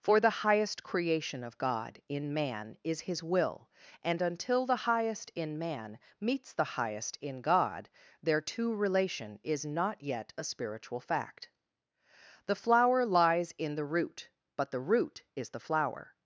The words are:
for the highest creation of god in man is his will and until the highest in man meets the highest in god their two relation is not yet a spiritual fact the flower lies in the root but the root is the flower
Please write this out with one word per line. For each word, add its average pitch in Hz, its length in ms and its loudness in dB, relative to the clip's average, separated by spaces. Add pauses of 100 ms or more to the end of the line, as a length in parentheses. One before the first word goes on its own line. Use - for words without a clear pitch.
for 214 180 6
the 214 220 2
highest 214 400 2
creation 160 600 -2
of 120 160 -12
god 120 500 -2
in 143 240 -4
man 117 500 -4
is 165 180 -2
his 175 200 -6
will 165 480 0 (320)
and 170 180 -2
until 180 460 0
the 247 220 0
highest 226 480 -2
in 156 240 -4
man 120 400 -6 (200)
meets 254 360 -4
the - 180 0
highest 110 440 -4
in 135 240 -8
god 117 460 2 (360)
their 156 180 2
two 233 320 -4
relation 190 680 0
is 147 200 -2
not 165 380 -4
yet 123 340 -4
a 160 80 -8
spiritual 117 560 -6
fact - 520 -6 (960)
the 202 80 2
flower 247 500 4
lies 170 540 4
in 151 160 -2
the 151 100 -2
root 151 460 -2 (240)
but 139 160 -2
the 127 80 -2
root 180 440 0 (120)
is 127 160 -6
the 117 80 -10
flower 151 560 -2 (100)